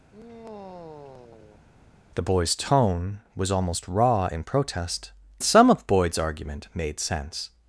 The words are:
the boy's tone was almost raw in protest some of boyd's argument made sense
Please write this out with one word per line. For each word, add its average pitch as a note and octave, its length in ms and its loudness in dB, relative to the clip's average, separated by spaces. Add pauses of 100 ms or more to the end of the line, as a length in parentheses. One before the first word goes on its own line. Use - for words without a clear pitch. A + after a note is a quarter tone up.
(2250)
the E2+ 60 -4
boy's F2 340 0
tone G2 680 0 (140)
was G2 160 -2
almost F#2 360 -2
raw G2+ 400 2
in E2 160 -4
protest - 680 -4 (320)
some A#3+ 280 8
of - 160 2
boyd's F2 320 4
argument D2+ 560 -4
made D#2 240 -4
sense - 520 -6 (180)